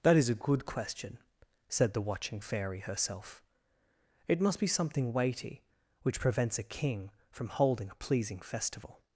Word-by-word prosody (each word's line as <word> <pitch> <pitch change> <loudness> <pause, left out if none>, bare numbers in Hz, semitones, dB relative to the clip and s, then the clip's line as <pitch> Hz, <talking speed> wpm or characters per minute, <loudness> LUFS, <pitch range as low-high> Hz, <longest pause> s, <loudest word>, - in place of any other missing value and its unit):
That 165 0 +10
is 140 -6 +6
a 120 - +3
good 140 +4 +1
question," - - -6 0.5
said 120 -6 +4
the 110 - 0
watching 105 +1 -4
fairy 100 -4 -4
herself;" - - -3 0.8
it 170 - +3
must 200 -2 +3
be 210 - +2
something 150 -9 +1
weighty 125 -1 -1 0.4
which - - 0
prevents 125 -3 +2
a - - -5
king 105 -10 -4 0.2
from 120 - -7
holding 130 -5 +2
a - - -17
pleasing 110 -8 -1
festival." 85 - -5
120 Hz, 155 wpm, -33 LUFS, 105-140 Hz, 0.8 s, That